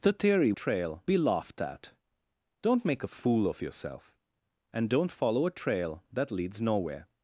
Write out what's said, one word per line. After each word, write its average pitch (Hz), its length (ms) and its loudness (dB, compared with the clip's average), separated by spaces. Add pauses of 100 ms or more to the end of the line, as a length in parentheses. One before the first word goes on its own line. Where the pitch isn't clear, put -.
The 202 120 4
theory 196 380 4
trail 90 560 -2
be 190 100 4
laughed 104 440 0
at. 69 320 -8 (680)
Don't 240 240 2
make 147 200 0
a - 20 -8
fool 113 400 2
of 82 140 -4
yourself, - 560 -10 (560)
and 113 160 -2
don't 151 240 0
follow 127 340 0
a 175 40 -2
trail 87 520 -4 (100)
that - 200 -4
leads 95 280 -4
nowhere. 90 460 -2 (160)